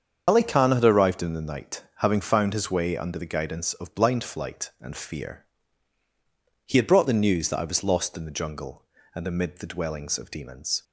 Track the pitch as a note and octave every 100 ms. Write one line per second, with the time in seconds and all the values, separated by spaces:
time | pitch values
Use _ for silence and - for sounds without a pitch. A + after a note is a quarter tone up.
0 | _ _ - A3+ A#3 C#3+ C3 B2 A#2 G#2
1 | F#2+ F#2 E2+ D#2+ D2+ C#2+ - - _ -
2 | G#2+ G#2 - A2 G2+ G#2+ - F2+ F2 D#2+
3 | F2 D#2+ E2 E2 D#2+ E2 - - - -
4 | A2+ B2 - D#2 C2+ - - _ B1 -
5 | - D2+ - - _ _ _ _ _ _
6 | _ _ _ _ _ _ - B2+ A2+ F#3
7 | C3+ A2 G#2 F2 D#2+ - E2 D#2+ G2 F2+
8 | - E2+ D#2+ C#2+ D#2+ D2 C2+ C2+ _ _
9 | _ F2 F2 F2 F2 - E2+ F2 D#2+ D#2
10 | D2 - A#1+ D#2 B1+ B1+ D#2+ - _